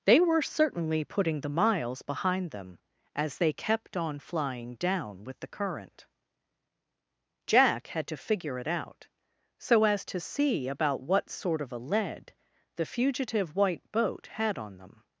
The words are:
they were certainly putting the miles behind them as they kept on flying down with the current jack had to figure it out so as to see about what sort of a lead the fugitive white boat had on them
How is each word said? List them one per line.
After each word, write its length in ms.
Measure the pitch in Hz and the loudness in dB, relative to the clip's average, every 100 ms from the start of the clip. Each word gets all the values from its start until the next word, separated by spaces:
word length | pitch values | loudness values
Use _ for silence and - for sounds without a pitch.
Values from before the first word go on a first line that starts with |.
they 140 | - 269 | 8 6
were 220 | 349 320 | 6 2
certainly 640 | - - 311 - 160 156 | 0 2 2 2 0 0
putting 380 | 151 - 165 156 | 0 0 0 0
the 80 | 143 | -2
miles 520 | 147 214 185 120 127 | 2 2 2 -2 -4
behind 500 | - 135 185 185 180 | -6 -2 0 0 -4
them 280 | 104 92 87 _ _ _ | -8 -12 -16 _ _ _
as 220 | - 151 - | -4 -4 2
they 160 | 165 | 0
kept 420 | - - 220 - | 0 -2 -2 -2
on 240 | 185 165 147 | -4 -4 -4
flying 560 | - 170 139 123 120 | -4 -2 -2 -4 -8
down 480 | 123 180 185 113 95 | -2 0 0 -4 -10
with 160 | 113 - | -12 -10
the 60 | - | -12
current 580 | - 202 139 95 - - _ _ _ _ _ _ _ _ _ _ _ _ _ | -6 -4 -4 -10 -18 -20 _ _ _ _ _ _ _ _ _ _ _ _ _
jack 420 | - 233 254 120 - | 4 6 6 2 -4
had 200 | 165 151 | -6 -4
to 100 | 147 | -8
figure 400 | - 208 151 127 | -2 -2 -2 -4
it 100 | 127 | -2
out 400 | 170 - - - _ _ _ _ _ | -4 -4 -14 -20 _ _ _ _ _
so 240 | - 226 | 4 4
as 220 | 214 208 | 6 2
to 140 | - 180 | -2 -6
see 480 | - - 294 180 127 | -4 0 2 2 -2
about 340 | 139 151 135 | 0 0 0
what 280 | 135 196 - | 0 0 0
sort 320 | - 185 156 | -6 -2 -2
of 100 | 131 | -2
a 60 | 123 | -6
lead 560 | 127 208 185 87 - _ _ _ _ - | -2 -2 -2 -6 -12 _ _ _ _ -6
the 80 | |
fugitive 720 | 165 - 262 262 254 220 170 | -4 0 0 0 -2 -2 -2
white 280 | 165 196 170 _ | 2 0 0 _
boat 360 | 220 214 98 - | -2 0 -2 -10
had 240 | - 220 175 | -4 -4 -4
on 200 | 107 95 | -8 -12
them 260 | 95 110 _ _ | -16 -20 _ _